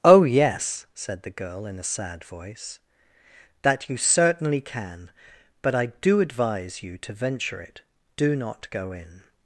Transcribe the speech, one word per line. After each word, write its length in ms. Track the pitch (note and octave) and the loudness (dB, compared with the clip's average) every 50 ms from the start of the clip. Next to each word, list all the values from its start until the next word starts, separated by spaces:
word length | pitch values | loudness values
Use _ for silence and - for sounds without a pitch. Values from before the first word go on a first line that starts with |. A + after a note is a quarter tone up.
| - | 12
"Oh, 200 | E3+ F#3 G3 F3+ | 10 10 10 10
yes," 640 | C3+ A#2 C#3 D3 C3 - B2 - - - - - _ _ | 6 4 4 4 4 2 -2 -8 -8 -8 -12 -16 _ _
said 280 | - - - G2 F2+ - | -14 -10 -10 -10 -10 -10
the 60 | - | -14
girl 360 | F#2 - G2 F2+ F2+ F#2+ G#2+ | -12 -10 -10 -10 -10 -10 -10
in 120 | G#2 F#2+ | -10 -10
a 60 | F#2 F2 | -8 -8
sad 400 | - - - G2+ F2 F2 E2+ - | -6 -6 -6 -8 -10 -10 -14 -16
voice, 560 | - F2+ E2+ E2+ G2 G#2+ - - - - _ _ _ _ _ _ _ _ _ _ _ _ - - _ _ _ | -16 -16 -14 -14 -16 -16 -14 -16 -16 -16 _ _ _ _ _ _ _ _ _ _ _ _ -20 -20 _ _ _
"that 280 | - C#3 C3+ C3 - - | 0 0 0 0 -4 -8
you 80 | C3+ | -6
certainly 640 | A#2+ - - - F3 E3+ E3+ E3+ E3+ D#3 D3+ D3 C#3 | -2 0 2 4 4 4 4 2 0 -2 -2 -2 -2
can, 500 | C#3 - - B2 G#2 F2+ F2 F2 F2 E2+ _ _ - - - _ _ _ _ _ | -4 -6 -10 -8 -8 -8 -12 -14 -18 -20 _ _ -20 -20 -20 _ _ _ _ _
but 140 | - C3+ B2 | -2 0 0
I 120 | B2 A#2+ A#2+ - _ | 0 -2 -2 -6 _
do 200 | - F#3+ G3+ G#3 | 2 4 4 4
advise 600 | F#3+ D3 B2 A#2+ A#2+ A2+ G#2+ F#2+ F#2 F2+ - - | 2 0 0 -2 -2 0 -2 -4 -8 -10 -12 -12
you 160 | - F#2 F2 F2+ | -12 -14 -12 -12
to 140 | - - G#2 | -14 -14 -8
venture 480 | G2+ B2+ C3 C3+ A#2+ - - G2 F#2 | -4 -4 -4 -4 -4 -6 -8 -8 -12
it. 200 | E2+ - _ - _ _ _ _ _ _ _ | -16 -18 _ -20 _ _ _ _ _ _ _
Do 200 | - D3 D3 D3 | 0 0 0 0
not 320 | C#3 A#2+ A2+ A2 _ - - | 0 -4 -6 -8 _ -16 -10
go 200 | - G2+ F#2+ F#2+ | -8 -8 -8 -8
in." 320 | F#2 F2+ E2 E2 E2+ F#2 _ _ _ _ _ | -10 -12 -16 -18 -20 -20 _ _ _ _ _